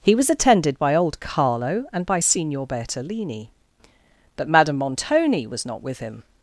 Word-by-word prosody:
He 205 - +5
was 270 +3 +2
attended 205 - +4
by 145 0 +2
old 165 -2 0
Carlo 140 - -1
and 180 -1 -4
by 185 -2 0
Signor 150 -5 +1
Bertolini, 125 - -7 0.9
but - - -6
Madame 155 -3 +5
Montoni 145 - 0
was 120 -1 -7
not - - -10
with 130 -1 -8
him. 115 0 -12
150 Hz, 160 wpm, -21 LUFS, 130-195 Hz, 0.9 s, He